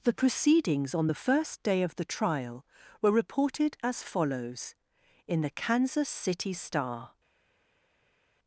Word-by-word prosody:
The 240 -2 +2
proceedings 260 - +3
on 160 -1 +2
the 155 - -1
first 290 +5 0
day 195 -3 +2
of 180 -3 -2
the 175 - -4
trial 130 -6 -3 0.3
were 210 - +6
reported 280 +6 +1
as 245 +1 -2
follows 125 -8 -3 0.5
in 165 -2 +1
the 145 -2 -1
Kansas 260 - +1
City 185 +1 -2
Star. 125 - -5
180 Hz, 130 wpm, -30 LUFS, -, 0.5 s, were